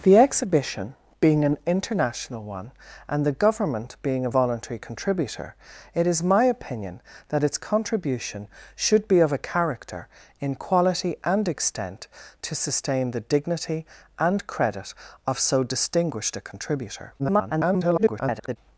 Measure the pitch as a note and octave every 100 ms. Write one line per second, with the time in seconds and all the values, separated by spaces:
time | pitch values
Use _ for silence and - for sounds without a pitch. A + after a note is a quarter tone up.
0 | F#3+ G3+ C4+ - G#3 D#3+ B2+ - G2+ -
1 | _ _ D#3+ D3+ D3 D3 - F3+ - G3+
2 | B2+ - - A#2 G#2 F#2+ A2 - - -
3 | - D3 D3 C#3 G#3 - F3 A2 A#2+ -
4 | C#3+ C3 B2+ B2+ B2 A#2 - A2+ - A#2
5 | - F#3 B2+ - D2+ - - - - -
6 | E3+ E3 F3+ G3 B3+ A#3+ - A#2 F#2+ F#2
7 | - - _ D3+ C#3+ - - G#3+ A3 G#3+
8 | D#3+ B2 - G#2 A2 - - - - G#3+
9 | G#3 F3+ D#3 C#3 - F3 E3+ A#2+ - F2+
10 | - - - _ C#3+ C3 - F#3 F3+ F3
11 | F3+ - E3 G3+ F#3+ C#3+ - - F#2+ F#2+
12 | - - - _ - D3 - - - C3
13 | B2+ A#2 A2 D3 D#3 E3+ - D#3+ D#3 -
14 | - - E3 G3 - - B2 G2 - -
15 | - - - C3 - C3+ B2+ C3 - E3+
16 | E3+ A#2 - - - G2+ - C#3+ G#2 -
17 | - - C#3 G3+ G#3 D#3 D#3+ F#3 F3 E3
18 | G#3+ - C3+ A2 - A#2+ _